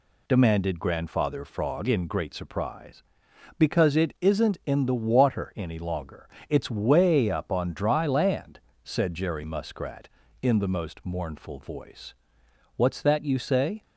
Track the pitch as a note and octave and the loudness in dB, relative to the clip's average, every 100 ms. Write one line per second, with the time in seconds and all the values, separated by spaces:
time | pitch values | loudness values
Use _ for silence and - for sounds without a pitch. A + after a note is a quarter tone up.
0 | _ _ _ B2+ B2 G#2 F#2+ F2 F#2+ E2 | _ _ _ 4 6 4 0 -2 -2 -2
1 | E2 - D2 C#2+ - - D2 - A2+ G#2 | -2 -2 -2 -4 -10 -4 -4 -2 0 0
2 | F2 G2 D#2 - - G2 C#2 A1+ A2+ - | 0 -4 -4 -8 -8 -6 -6 -8 -20 -20
3 | _ _ _ _ - _ D3+ F3 D#3 D3 | _ _ _ _ -20 _ 2 4 4 4
4 | D#3+ - F#3 G3+ A3+ G3 - C#3+ B2+ B2 | 0 2 0 2 0 0 -2 0 2 0
5 | A2 A#2+ C3+ - D#2+ - F2 E2 E2+ D#2+ | 4 4 4 2 -8 -8 -6 -6 -4 -6
6 | C#2 - - - - D3 - A2 A2 D3+ | -6 -16 -20 -20 -2 -2 0 -2 4 4
7 | F#3 D#3 A2 D#2+ - F#2 F2 D#2+ G#2 C#3+ | 6 4 2 -2 -2 -2 -2 -2 0 0
8 | E3 C3+ F#3+ A2+ D#2+ - _ _ - - | 0 0 0 -2 -8 -20 _ _ -8 -2
9 | F#2+ E2 F#2 D#2 D2+ D#2 - - C2+ A1+ | -2 -2 -4 -4 -6 -8 -8 -10 -10 -10
10 | - _ _ _ B2+ A2 G2 F#2 D#2+ - | -20 _ _ _ 0 2 2 -2 -4 -8
11 | F#2 F2+ E2 D#2 - C#2+ - C#2+ - - | -8 -6 -6 -8 -12 -12 -10 -12 -12 -18
12 | - - _ _ _ _ _ - B2+ - | -20 -20 _ _ _ _ _ 0 0 2
13 | D3+ D3+ D3 C3 - B2+ D3 G#3+ _ | 0 2 0 -2 0 0 0 -4 _